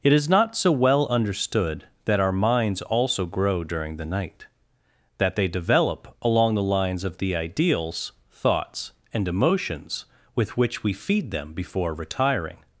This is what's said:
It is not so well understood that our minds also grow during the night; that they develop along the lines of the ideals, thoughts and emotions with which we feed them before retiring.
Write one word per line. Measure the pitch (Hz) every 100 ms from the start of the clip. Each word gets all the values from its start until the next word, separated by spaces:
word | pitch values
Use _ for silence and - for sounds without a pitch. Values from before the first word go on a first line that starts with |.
It | 143
is | 147 147
not | 190 220
so | - 185
well | 139 127 143 147
understood | 120 107 98 - 113 85 78 - _
that | - 101
our | 95
minds | 95 107 123 110 92
also | - 113 127 - 87
grow | 95 98 92
during | 80 82 78 80
the |
night; | 80 95 92 _ - _ _ _ _ _ _ -
that | 95
they | - 95
develop | 87 87 143 139 78 - -
along | 120 113 113
the | 107
lines | 98 98 95 92
of | 95 90
the | 95
ideals, | 85 82 - 175 104 82 - - _ _
thoughts | _ 127 85 - - - _ _
and | 113 92
emotions | 90 143 190 - 76 80 - - _ _
with | - 107 -
which | 120 -
we | 107
feed | 95 - 208 131
them | 82 76
before | 80 90 95 85
retiring. | 78 80 - 135 120 80 - _ _